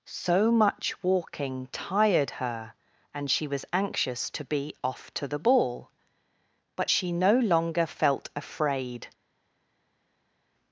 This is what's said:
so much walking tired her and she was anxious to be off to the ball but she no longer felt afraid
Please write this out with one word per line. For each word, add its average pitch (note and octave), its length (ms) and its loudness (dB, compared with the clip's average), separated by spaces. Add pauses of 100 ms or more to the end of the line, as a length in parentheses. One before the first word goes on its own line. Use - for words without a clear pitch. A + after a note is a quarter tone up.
so G3 460 2
much - 520 2
walking C#3 640 -2
tired F#3+ 760 0
her A#2 320 -4 (400)
and C#3+ 160 -4
she - 160 -2
was C#3 260 -4
anxious E3+ 600 -2
to - 160 -8
be D3 360 -4
off - 340 -6
to D3 120 -6
the D3 120 -4
ball D#3 500 2 (880)
but - 120 -2
she - 240 -2
no F#3 280 4
longer E3+ 480 2
felt - 480 0
afraid C3+ 720 -4 (1600)